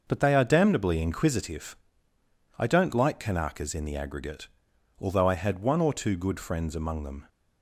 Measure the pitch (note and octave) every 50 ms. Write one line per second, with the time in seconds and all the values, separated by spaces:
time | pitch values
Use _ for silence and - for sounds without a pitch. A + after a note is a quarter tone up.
0 | _ _ B2+ - - C#3+ C#3+ C#3 C3 A#2 D3+ E3 G3 G#3+ F#3 A#2 G2 F2+ E2 D#2+
1 | D#2+ E2+ E2 - - D#3+ C3 G2+ - - D#2 C#2 - - - _ _ _ _ _
2 | _ _ _ _ _ _ _ _ _ _ _ - A2+ A#2 - F3 F#3+ D#3 - A#2
3 | B2+ D3+ - - - A2+ F#2+ E2+ D#2 C#2+ - - E2 D2 - D#2+ D2+ D2+ D2 C#2+
4 | C#2+ C#2 C#2+ D2 B1+ C#2+ D2+ - - - _ _ _ _ _ _ _ _ _ _
5 | - F#2+ F2+ G2 F#2 F#2 F#2 E2+ F#2 G#2 F#2 F2+ G2 B2+ D3 E3+ E3 D3+ B2+ -
6 | - A2 G2 F2 F2 F#2+ F#2 - - - F#2 E2 E2 D#2+ D#2 D#2+ D#2 D#2+ D#2+ D#2
7 | D2 C#2 C#2 C#2+ - _ _ _ _ _ _ _